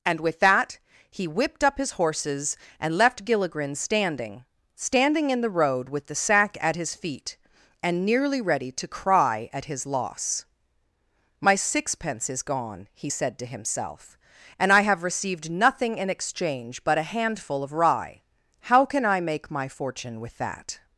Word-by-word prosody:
and 170 -2 +2
with 165 0 -2
that 195 +5 +5 0.3
he 190 -4 -6
whipped 290 - -2
up 280 0 +4
his 275 -2 -2
horses 150 -4 -1 0.2
and 160 +2 -2
left 240 -3 +4
Gilligren 170 -11 -1
standing 140 - -2 0.3
standing 285 +3 +2
in 255 -2 +1
the 230 - 0
road 135 - 0
with 145 0 -6
the 150 - -10
sack 205 +3 +4
at 160 +1 +1
his 170 -2 -4
feet 155 -9 -8 0.5
and 175 +1 0
nearly 265 +5 +2
ready 140 - -1
to 125 - -6
cry 145 - +2
at 140 - -7
his 140 -3 -6
loss. 135 -3 -3 0.9
"My 195 - +6
sixpence 170 - -1
is 130 -1 -3
gone," 115 -9 -6
he 145 - -8
said - - -3
to 125 - -7
himself, 120 -4 -7 0.4
"and 190 +1 +3
I 200 +1 +10
have 200 -4 +2
received 180 -2 -3
nothing 245 +4 +3
in 190 0 -3
exchange 135 -10 -5
but 155 -1 +3
a 155 +1 -2
handful 220 -11 -3
of 140 +1 -8
rye! 165 0 +1 0.4
How 250 +3 +6
can 280 -2 -1
I 195 -2 +3
make 155 -2 -5
my 140 -3 -4
fortune 125 -4 -9
with 115 0 -13
that?" - - -7
165 Hz, 165 wpm, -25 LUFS, 140-210 Hz, 0.9 s, I